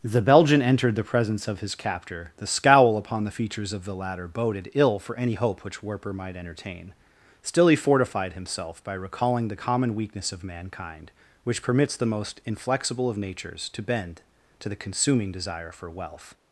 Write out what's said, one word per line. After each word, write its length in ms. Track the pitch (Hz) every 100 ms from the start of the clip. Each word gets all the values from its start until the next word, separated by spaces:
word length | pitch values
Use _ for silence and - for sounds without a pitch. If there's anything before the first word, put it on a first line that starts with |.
the 180 | 120 117
Belgian 420 | 104 147 151 147
entered 320 | 123 131 123
the 80 | 110
presence 440 | 104 120 110 107 -
of 120 | 98
his 160 | 101
captor 560 | - 107 90 - 85 82 -
the 100 | 101
scowl 500 | - 139 139 123 107
upon 260 | - 110
the 60 | 104
features 460 | - 107 110 101
of 120 | 101
the 100 | 92
latter 340 | 95 95 92 87
boded 420 | 98 117 98 92
ill 280 | 135 143 101
for 160 | - 117
any 180 | 123
hope 300 | 104 117 92
which 180 | 101 -
Werper 320 | 104 101 101
might 220 | 95 92 90
entertain, 580 | 87 85 101 87 87 - _ _ _ _
still 240 | - 165 175
he 100 | 151
fortified 580 | - 139 120 104 95
himself 500 | 85 90 - 85 -
by 100 | -
recalling 540 | 98 92 - 123 120 113
the 80 | 101
common 400 | - 123 123 107
weakness 360 | 107 98 -
of 120 | 92
mankind, 680 | 92 85 92 - 85 80 76 _ _ _
which 200 | - 117
permits 320 | - 127 143 -
the 100 | 117
most 340 | 107 104 - -
inflexible 640 | 107 - 131 - 123 127
of 80 | 104
natures 520 | 98 92 87 85 -
to 120 | -
bend 400 | 101 120 87 82 _ _ _ _
to 100 | 104
the 60 | 101
consuming 560 | 101 - - 131 98
desire 400 | 90 90 82 82
for 180 | - 87
wealth. 460 | 85 85 80 - - _